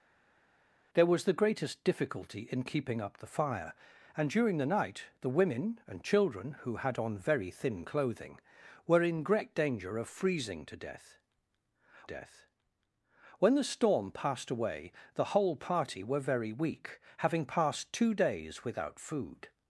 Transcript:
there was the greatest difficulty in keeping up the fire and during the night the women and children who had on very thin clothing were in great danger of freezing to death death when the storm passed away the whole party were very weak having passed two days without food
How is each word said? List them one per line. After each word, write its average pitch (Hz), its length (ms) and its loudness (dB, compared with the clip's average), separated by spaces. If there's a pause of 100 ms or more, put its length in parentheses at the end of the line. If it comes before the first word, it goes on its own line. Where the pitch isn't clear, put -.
(920)
there 170 120 8
was 175 180 4
the 180 160 2
greatest 208 440 0
difficulty 113 680 -2
in 127 140 -2
keeping 127 360 -2
up 101 180 -6
the - 140 -16
fire 117 420 -2 (400)
and 156 140 0
during 208 300 2
the 135 80 2
night 143 380 -2 (180)
the 135 80 0
women 170 560 2
and 92 180 -10
children 151 480 2 (100)
who 117 140 -4
had 123 220 -2
on 110 180 -2
very 98 340 0
thin 95 360 -4
clothing 127 560 -4 (440)
were 170 160 6
in 170 200 0
great 196 320 0
danger 110 420 0
of 113 100 -2
freezing 120 600 -2
to - 100 -14
death - 400 -14 (880)
death - 400 -14 (960)
when 226 160 6
the 285 80 4
storm 143 480 2
passed - 400 -4
away 90 400 -4 (240)
the - 180 0
whole 190 220 2
party 143 480 -2
were 131 160 -2
very 123 340 0
weak - 460 -6 (260)
having 165 220 2
passed - 440 0
two 226 220 2
days 104 500 -2
without 90 360 -6
food 110 480 -8 (240)